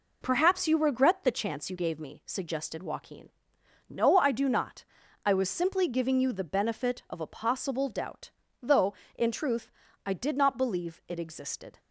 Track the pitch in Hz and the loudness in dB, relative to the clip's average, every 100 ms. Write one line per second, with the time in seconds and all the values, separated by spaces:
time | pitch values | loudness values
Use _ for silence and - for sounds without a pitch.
0 | _ _ - 247 320 381 - 311 302 233 | _ _ -2 2 2 2 0 2 2 4
1 | 277 381 262 - 202 147 - 185 170 156 | 4 4 -2 -2 -6 -6 -8 -4 -2 -2
2 | 147 110 - - 170 156 - 160 180 147 | -8 -12 -10 -8 -4 -6 -6 -8 -6 -8
3 | - 147 - _ _ _ _ _ _ 151 | -8 -18 -18 _ _ _ _ _ _ 2
4 | 240 370 285 233 277 220 117 - _ _ | 6 6 4 2 2 2 -2 -10 _ _
5 | _ _ 208 190 196 - 370 381 349 240 | _ _ 0 2 0 0 0 0 0 0
6 | 240 262 262 185 170 196 214 220 247 247 | 0 2 0 -2 -2 0 -2 -2 -4 -4
7 | _ 165 156 - 226 262 - 247 277 202 | _ -8 -8 -4 -2 -2 -4 -2 -2 -4
8 | 127 - - _ _ _ 240 269 190 - | -6 -10 -20 _ _ _ 4 4 4 -2
9 | - - 233 226 294 233 - _ _ _ | -20 -2 -2 0 -2 -2 -6 _ _ _
10 | - 190 262 269 277 254 262 180 170 - | -6 -2 -2 2 2 2 -2 -2 -4 -10
11 | _ 170 165 - 143 - 104 - _ | _ -6 -6 -10 -12 -10 -14 -18 _